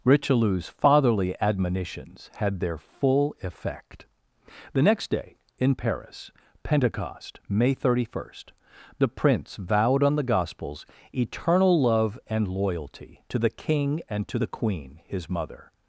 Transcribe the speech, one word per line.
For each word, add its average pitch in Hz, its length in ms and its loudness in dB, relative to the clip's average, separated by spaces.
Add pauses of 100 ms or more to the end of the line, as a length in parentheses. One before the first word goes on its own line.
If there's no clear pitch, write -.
Richelieu's 117 640 4
fatherly 120 720 4
admonitions 92 960 -2
had 101 220 -2
their 85 200 -2
full 143 640 0
effect. - 640 -10 (680)
The 139 80 2
next 208 300 2
day, - 260 -6 (220)
in 131 160 4
Paris, - 560 -6 (320)
Pentecost, 120 840 -2
May 120 280 2
thirty 123 380 -2
first, - 380 -10 (460)
the 135 100 2
Prince - 500 0
vowed 107 440 2
on 143 140 2
the 147 80 -2
Gospels 87 640 -4 (260)
eternal 175 640 2
love 113 460 2
and 110 220 0
loyalty 92 800 -4
to - 80 -4
the 113 140 2
King 147 580 -2
and 104 180 -4
to 123 120 -4
the 113 100 -2
Queen 80 580 -6
his 85 240 -6
mother. 78 400 -6 (200)